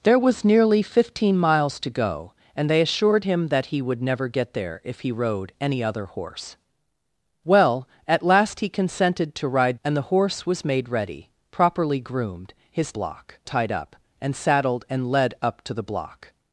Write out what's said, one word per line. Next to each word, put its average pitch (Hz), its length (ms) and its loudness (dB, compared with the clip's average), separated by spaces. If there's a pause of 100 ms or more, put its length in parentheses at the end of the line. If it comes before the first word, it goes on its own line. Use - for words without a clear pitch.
There 233 140 6
was 254 260 2
nearly 214 380 6
fifteen 202 560 2
miles 156 440 2
to 131 100 -6
go, 90 420 -4 (220)
and 147 120 -2
they 156 140 4
assured 214 420 2
him 175 260 -2
that 135 180 0
he 139 160 -4
would 123 180 -2
never 131 260 -2
get 123 260 -2
there 87 300 -6
if - 180 -10
he 131 100 -4
rode 107 400 -4 (100)
any 139 220 -2
other 110 220 -4
horse. - 500 -12 (920)
Well, 151 420 4 (200)
at 160 160 0
last 190 380 2
he 208 80 -4
consented 180 680 -2
to - 120 -6
ride 127 360 0
and 147 120 -2
the 139 140 -4
horse 190 360 0
was 180 180 -4
made 131 240 -2
ready, 101 420 -6 (200)
properly 170 500 0
groomed, 107 540 -6 (160)
his 160 220 -4
block - 520 -8
tied 117 300 -2
up, 80 240 -6 (240)
and 135 160 -4
saddled 135 540 0
and 127 220 -4
led 135 280 2
up 120 260 -4
to 120 80 -8
the 107 100 -4
block. - 480 -10 (200)